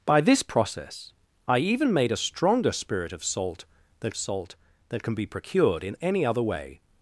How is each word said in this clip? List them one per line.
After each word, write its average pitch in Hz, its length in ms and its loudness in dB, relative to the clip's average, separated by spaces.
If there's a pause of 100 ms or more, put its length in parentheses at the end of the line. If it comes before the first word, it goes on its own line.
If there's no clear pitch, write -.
By 151 140 6
this 226 220 6
process - 720 -4 (340)
I 123 120 4
even 233 340 2
made 127 180 2
a 104 60 0
stronger 185 560 0
spirit 87 400 -6
of 85 120 -12
salt 92 420 -6 (340)
than 107 160 -6
salt 95 400 -8 (320)
than 120 120 -4
can 113 160 -4
be 104 100 -2
procured 101 580 0
in 98 180 -8
any 180 240 0
other 120 180 0
way. 76 360 -6 (220)